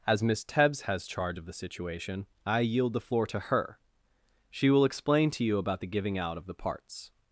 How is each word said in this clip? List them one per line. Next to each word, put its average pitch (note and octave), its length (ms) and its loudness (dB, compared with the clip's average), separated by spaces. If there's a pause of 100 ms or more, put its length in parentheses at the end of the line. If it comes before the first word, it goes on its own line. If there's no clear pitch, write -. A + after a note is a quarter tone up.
As A2 160 2
Miss A2+ 200 0
Tebbs D3 380 2
has F#2+ 240 -4
charge F2+ 340 -4
of E2 80 -12
the F2+ 80 -10
situation, F2+ 720 -8 (200)
I A2+ 160 2
yield A#2+ 320 0
the A#2 80 -2
floor A2+ 260 0
to G2+ 120 -6
her. - 400 -2 (720)
She C#3 200 2
will C#3 160 6
explain D3 460 2
to - 120 -2
you G#2 140 2
about F#2+ 240 -2
the F#2+ 80 -8
giving G2 300 -2
out E2+ 200 -4
of F2 80 -12
the F2+ 80 -10
parts." - 580 -8 (200)